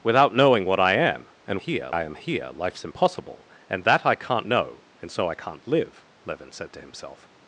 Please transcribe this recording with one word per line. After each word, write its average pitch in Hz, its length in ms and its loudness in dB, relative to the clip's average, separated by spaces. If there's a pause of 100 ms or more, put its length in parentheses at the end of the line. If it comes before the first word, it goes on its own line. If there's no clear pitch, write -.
"Without 120 320 4
knowing 123 300 6
what 92 140 2
I 92 140 6
am 113 340 0 (180)
and 98 160 -4
here 92 340 -6
I 82 140 -4
am 78 120 -10
here, 85 380 -8
life's 85 300 -8
impossible; - 680 -4 (200)
and 92 160 -4
that 131 200 4
I 127 100 4
can't - 300 -4
know, 90 380 -4 (180)
and 85 100 -14
so 92 180 -2
I 80 60 -6
can't - 320 -14
live," - 380 -4 (200)
Levin 71 260 -12
said 82 220 -14
to - 80 -18
himself. 69 480 -20 (180)